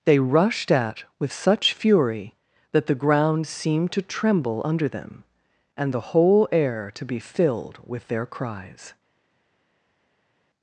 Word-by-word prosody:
They 155 -4 +7
rushed 160 - +2
at 120 -9 +1 0.2
with 140 -4 -4
such 195 - +2
fury 120 - +1 0.4
that 155 -1 +2
the 150 -4 -1
ground 150 +2 +2
seemed 160 +2 -2
to 200 - -1
tremble 175 - -1
under 155 -1 -1
them 130 - -12 0.5
and 140 -2 -3
the 125 - -7
whole 190 +6 +6
air 120 -11 -1
to 145 - -10
be 125 -2 -6
filled - - -2
with 120 0 -10
their 115 0 -4
cries. 110 -8 -11
145 Hz, 135 wpm, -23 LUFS, 120-165 Hz, 0.5 s, They